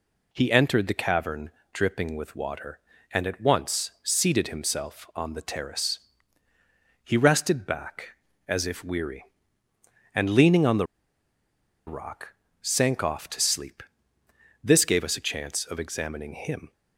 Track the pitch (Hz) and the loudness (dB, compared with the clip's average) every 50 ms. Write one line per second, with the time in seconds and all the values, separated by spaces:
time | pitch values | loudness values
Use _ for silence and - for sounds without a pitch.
0 | _ _ _ _ _ _ _ - 131 117 117 123 139 - - 117 98 98 104 - | _ _ _ _ _ _ _ 0 2 6 6 6 6 6 4 2 2 2 -4 -2
1 | - - 90 82 78 82 76 73 76 76 _ _ _ _ _ - 101 95 - - | 0 0 0 0 0 -2 -8 -8 -10 -12 _ _ _ _ _ 0 0 0 0 -2
2 | 87 80 78 76 76 - - 69 69 69 71 - - 71 - _ _ _ _ _ | -6 -4 -4 -8 -8 -10 -8 -8 -8 -8 -8 -10 -12 -14 -16 _ _ _ _ _
3 | _ _ - 92 87 92 - - 107 143 135 85 73 - - - - - _ _ | _ _ -4 -2 -2 -2 -8 0 2 2 2 2 0 -4 -4 -4 -6 -6 _ _
4 | _ - - - - 185 151 113 90 - - 76 76 - - 73 71 76 - - | _ -2 0 2 2 2 2 2 0 -2 -6 -6 -4 -4 -4 -4 -6 -8 -12 -18
5 | - - _ 85 82 80 80 78 - - - 90 69 - - - - - - - | -20 -12 _ -8 -6 -6 -8 -10 -10 -8 -8 -8 -10 -8 -6 -6 -4 -4 -4 -6
6 | _ _ _ _ _ _ _ _ _ _ _ _ _ _ _ _ _ _ _ _ | _ _ _ _ _ _ _ _ _ _ _ _ _ _ _ _ _ _ _ _
7 | _ - 120 120 131 147 151 147 - - 170 127 98 - - - - - _ - | _ 0 2 6 6 6 6 4 2 0 -2 -2 -2 -6 -6 -6 -6 -14 _ -14
8 | - - - _ _ _ _ _ _ - 92 92 90 90 87 - - 87 90 85 | -18 -18 -20 _ _ _ _ _ _ -2 -2 -2 -2 -2 -6 -6 -6 -4 -4 -4
9 | 80 71 65 65 - _ _ _ _ _ _ _ _ _ _ _ _ _ _ _ | -4 -4 -8 -12 -16 _ _ _ _ _ _ _ _ _ _ _ _ _ _ _
10 | _ _ _ 107 101 98 101 120 147 170 175 180 156 123 113 104 90 - _ _ | _ _ _ 0 0 4 6 8 8 8 8 6 4 4 4 2 0 -2 _ _
11 | _ _ _ _ _ _ _ _ _ _ _ _ _ _ _ _ _ - 78 69 | _ _ _ _ _ _ _ _ _ _ _ _ _ _ _ _ _ -12 -12 -10
12 | - - - _ - - _ _ _ _ _ _ - - - - 127 131 131 - | -12 -12 -14 _ -18 -20 _ _ _ _ _ _ -6 -4 0 2 2 0 0 0
13 | - 80 76 73 - - - - - - - 71 71 67 _ - - _ _ _ | -2 -4 -4 -6 -10 -14 -4 -2 -2 -2 -2 -4 -6 -14 _ -20 -20 _ _ _
14 | _ _ _ _ _ _ _ _ _ _ _ _ - 104 156 165 - - 92 90 | _ _ _ _ _ _ _ _ _ _ _ _ 4 4 6 6 6 4 2 2
15 | 82 78 - - - - - 78 73 73 - - - - 87 82 80 - - - | 2 -2 -6 -6 -6 -6 -6 -6 -10 -8 -8 -8 -8 -6 -6 -8 -8 -8 -6 -8
16 | 80 78 78 73 76 73 73 - - - 143 - - - _ _ _ _ _ | -6 -6 -8 -10 -10 -12 -12 -10 -8 -8 -8 -8 -10 -18 _ _ _ _ _